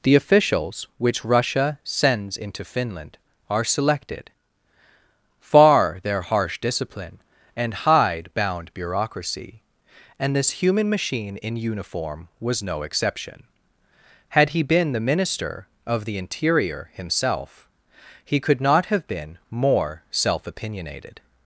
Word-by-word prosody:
The 135 +2 +7
officials 195 +8 +3
which 120 -1 0
Russia 135 +5 +2
sends 105 -9 +1
into 100 -3 -9
Finland 100 -12 -7 0.3
are 105 +2 +1
selected 145 +2 0 1.1
far 150 - +7
their 100 -1 -2
harsh 85 - -1
discipline - - -5 0.3
and 120 -1 -3
hide 95 - +3
bound 90 -5 -3
bureaucracy, 90 +5 -5 0.6
and 140 +1 -1
this 140 0 +1
human 200 +4 +3
machine 120 - -3
in 110 +3 -6
uniform 90 -8 -7
was 120 -2 -2
no 90 -6 -5
exception. 75 - -3 0.9
Had 150 -1 +5
he 165 0 0
been 160 0 +2
the 115 +3 -1
Minister 185 +4 -2 0.2
of 115 -2 -2
the 110 -3 -5
Interior 155 - -1
himself, 85 -6 -3 0.6
he 145 - 0
could 140 -1 +1
not 145 +6 +4
have 205 -6 -1
been 75 +3 -9
more 115 - 0
self - - 0
opinionated. 95 -9 -11
115 Hz, 120 wpm, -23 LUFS, 95-145 Hz, 1.1 s, The